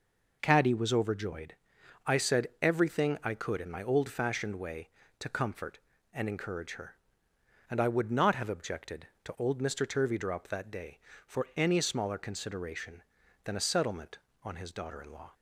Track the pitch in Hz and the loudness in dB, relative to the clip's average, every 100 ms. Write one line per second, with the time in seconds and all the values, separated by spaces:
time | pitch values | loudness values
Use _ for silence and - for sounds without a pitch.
0 | _ _ _ _ - 151 131 113 113 120 | _ _ _ _ 6 6 8 4 4 4
1 | 110 101 104 80 80 - _ _ - - | 4 0 -2 -6 -12 -16 _ _ -20 -6
2 | - 135 - 127 120 _ 160 165 165 - | 2 2 4 2 2 _ 2 4 2 4
3 | 147 147 113 110 - 95 87 87 107 135 | 2 0 -4 -4 -2 -2 -4 -6 2 2
4 | 135 - 120 113 107 95 90 80 80 _ | 2 -2 -2 -2 -4 -4 -6 -8 -12 _
5 | _ _ - - 120 - 78 - _ _ | _ _ -8 -2 -2 -4 -10 -10 _ _
6 | _ - 110 101 - 87 82 - - - | _ -6 -4 -4 -6 -8 -8 -12 -14 -20
7 | _ _ _ _ _ _ _ 120 120 117 | _ _ _ _ _ _ _ 2 2 2
8 | 110 120 190 139 113 87 - 87 - 80 | 2 4 4 4 -2 -6 -6 -8 -8 -12
9 | - _ - - 123 131 135 - 131 139 | -14 _ -14 -2 -2 0 -2 0 0 2
10 | 131 113 98 87 - 95 107 101 80 - | 2 2 0 -4 -4 -8 -6 -10 -10 -14
11 | - - _ 135 - - 165 175 147 127 | -20 -20 _ -4 -2 0 2 4 2 -2
12 | 101 98 - 101 104 95 85 80 - 85 | -2 -2 -6 -8 -6 -6 -6 -8 -10 -14
13 | _ _ _ _ - 101 - 180 123 90 | _ _ _ _ -6 -2 2 2 2 -4
14 | 78 - _ _ 110 85 90 90 80 71 | -10 -18 _ _ -10 -10 -10 -8 -8 -10
15 | 73 76 - _ | -12 -16 -18 _